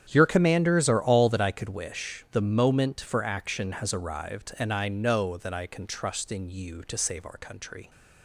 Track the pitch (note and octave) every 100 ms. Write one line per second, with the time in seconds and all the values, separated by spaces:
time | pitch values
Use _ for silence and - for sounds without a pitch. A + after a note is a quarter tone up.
0 | - C#3 D#3+ F#3+ E3+ E3+ E3+ F3 C#3+ A2+
1 | B2+ A#2+ A#2 A2 G2 - G#2+ F#2+ E2 -
2 | - - - A#2 G#2 G#2+ B2+ C3+ C3+ C3+
3 | - A#2 G#2+ G2+ - - F#2+ F2+ G#2 F#2+
4 | F2 D2+ E2 G2+ - - A2 G2+ G2+ G2+
5 | A#2 A2+ F#2+ F2 F#2 F2+ F2+ - F2+ -
6 | G2 - - G2+ F2+ F#2+ F2+ E2 - A2+
7 | - E2+ - - - G2+ - - G2 -
8 | - _